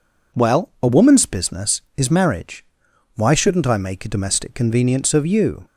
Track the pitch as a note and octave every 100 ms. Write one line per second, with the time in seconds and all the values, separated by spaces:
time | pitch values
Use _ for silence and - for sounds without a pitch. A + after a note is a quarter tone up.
0 | _ _ _ - A2+ C#3 A3 _ B2+ C3
1 | C4 C4+ - G2 - E2+ F#2+ - _ -
2 | B2+ E3+ F3+ F2+ - - _ _ _ _
3 | _ - A2 D3+ G#3 F3+ B2+ G#2+ F#2+ F#2
4 | A2 G#2 G2 - - - A#2 A#2 B2 C3
5 | - D3+ D#3 G#3+ D3+ E2 F2+